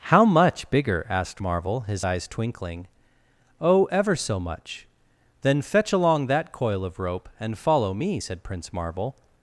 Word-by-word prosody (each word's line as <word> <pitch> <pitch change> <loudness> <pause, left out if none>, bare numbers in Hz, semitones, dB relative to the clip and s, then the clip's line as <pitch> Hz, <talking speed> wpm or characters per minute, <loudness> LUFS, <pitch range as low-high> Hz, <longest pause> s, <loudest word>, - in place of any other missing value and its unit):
"How 205 +7 +8
much 180 -5 +5
bigger?" 115 - +1
asked 95 +2 -4
Marvel, 90 +5 -2
his 105 -4 -5
eyes 90 -1 -2
twinkling. 90 -5 -7 0.7
"Oh, 185 +4 +6
ever 200 +2 +2
so 110 - -2
much!" 85 -3 -9 0.6
"Then 140 +1 +3
fetch 210 +6 +2
along 165 -6 +4
that 150 +5 0
coil 105 -7 -2
of 95 0 -8
rope, 90 -1 -5
and 110 -1 -6
follow 145 -12 +2
me," 185 - -3
said 95 -1 -8
Prince 95 -3 -11
Marvel. 85 -2 -6
110 Hz, 160 wpm, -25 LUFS, -, 0.7 s, How